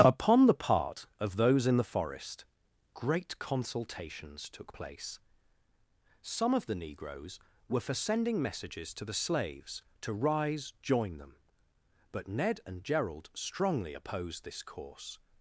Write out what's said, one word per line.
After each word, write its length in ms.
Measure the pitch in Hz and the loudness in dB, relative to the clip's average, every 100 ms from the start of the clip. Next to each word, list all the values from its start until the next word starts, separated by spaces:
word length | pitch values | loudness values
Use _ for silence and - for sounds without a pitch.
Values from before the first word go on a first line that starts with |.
Upon 440 | 135 135 - 240 262 | 4 4 6 8 8
the 80 | |
part 500 | - - 92 69 - - _ | 6 4 4 2 -6 -16 _
of 160 | 107 | -2
those 320 | 92 117 139 123 | 4 6 6 6
in 100 | 123 | 4
the 60 | |
forest, 600 | 113 101 78 67 - - - _ _ _ _ | 2 -2 -2 -6 -10 -14 -18 _ _ _ _
great 420 | - 120 170 180 - | -6 -2 -2 -4 -12
consultations 1120 | - 131 120 120 113 - 82 - 76 71 - | -2 -2 0 -4 -6 -8 -10 -10 -12 -12 -14
took 240 | - - | -12 -14
place. 480 | - 71 69 - - _ _ _ _ _ _ _ _ _ _ | -10 -10 -10 -12 -12 _ _ _ _ _ _ _ _ _ _
Some 340 | - - 233 | -10 0 4
of 120 | 254 - | 4 2
the 80 | |
negroes 680 | 95 80 71 78 71 78 - - _ - | -4 -4 -8 -8 -8 -10 -14 -20 _ -2
were 140 | 120 | -2
for 120 | - | 0
sending 480 | 131 - 226 233 220 | -2 0 0 2 2
messages 520 | 123 - 90 - 82 | 0 -4 -10 -8 -10
to 100 | - | -8
the 100 | 107 | -6
slaves 680 | 104 - 160 90 69 - - _ _ | -4 0 0 0 -6 -12 -14 _ _
to 100 | - | -6
rise 600 | 104 147 151 151 151 135 _ | 0 2 2 0 -2 -8 _
join 360 | - 123 104 78 | 2 4 4 -6
them, 180 | 71 - _ _ _ _ _ _ _ | -14 -20 _ _ _ _ _ _ _
but 160 | 101 92 | -8 -4
Ned 320 | 107 196 220 | -2 0 -2
and 200 | - 92 | -8 -10
Gerald 440 | 92 151 104 76 - | -2 0 0 -6 -12
strongly 600 | - - - 190 147 82 | -10 -10 -2 0 0 -2
opposed 520 | 69 - 95 87 - | -8 -6 -4 -4 -6
this 160 | - - | -10 -12
course. 580 | - - 71 - - - _ _ | -12 -12 -12 -12 -16 -16 _ _